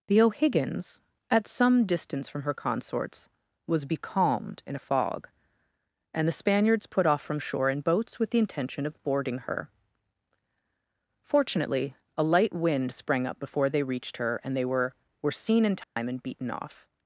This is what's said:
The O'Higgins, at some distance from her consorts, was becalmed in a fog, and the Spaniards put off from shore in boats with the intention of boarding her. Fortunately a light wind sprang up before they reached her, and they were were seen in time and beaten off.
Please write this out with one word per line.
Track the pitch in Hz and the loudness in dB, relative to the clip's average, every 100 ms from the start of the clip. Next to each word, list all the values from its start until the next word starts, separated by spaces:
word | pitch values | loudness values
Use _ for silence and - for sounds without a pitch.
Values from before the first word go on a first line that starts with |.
| - | 4
The | 208 | 6
O'Higgins, | 226 - 302 180 135 - - - _ _ _ | 6 4 2 4 0 -4 -8 -16 _ _ _
at | 226 214 | 0 0
some | - 247 247 | 2 4 6
distance | 196 175 - 139 - | 4 0 0 -6 -4
from | 147 | -4
her | 139 | -2
consorts, | 139 131 117 - 123 123 - - _ _ _ - | -2 -2 -2 -2 -4 -4 -8 -18 _ _ _ -2
was | 160 | -2
becalmed | 139 143 - 196 170 120 - - | 0 -4 -2 2 2 2 -4 -12
in | - | -10
a | 139 | -10
fog, | - 135 104 - - _ _ _ _ _ _ _ _ | -2 0 0 -4 -12 _ _ _ _ _ _ _ _
and | 160 160 | -2 0
the | |
Spaniards | - - 202 214 226 - | 0 2 2 4 2 0
put | - | 0
off | 170 147 | 2 2
from | - 151 | -2 -6
shore | - - 131 | -4 -2 0
in | 139 | 0
boats | 156 180 233 - | 0 0 -2 -4
with | 220 | 0
the | 233 | 2
intention | 214 - 127 - 143 | 0 -2 -6 -4 -6
of | - | -6
boarding | 147 139 131 123 | -2 -2 -2 -6
her. | - - - _ _ _ _ _ _ _ _ _ _ _ _ _ _ _ | -4 -6 -6 _ _ _ _ _ _ _ _ _ _ _ _ _ _ _
Fortunately | _ 285 269 170 147 135 139 - _ - | _ 0 2 -2 0 -2 -2 -8 _ -2
a | 156 | 2
light | 175 220 | 2 2
wind | 175 165 139 131 | 0 0 0 -2
sprang | - - 135 127 | -6 -2 -2 -2
up | - | -6
before | 135 147 139 | -6 -2 0
they | 147 | 0
reached | 135 127 - - | -2 -4 -8 -6
her, | 117 117 | -4 -4
and | 135 131 | -4 -2
they | |
were | 127 131 127 _ _ _ | -2 -2 -2 _ _ _
were | 147 | -6
seen | - - 226 | -4 0 2
in | 214 | 2
time | 190 - 117 120 | 0 -6 -8 -6
and | 127 | -6
beaten | 131 - 123 | -8 -8 -8
off. | - - - _ _ | -6 -10 -14 _ _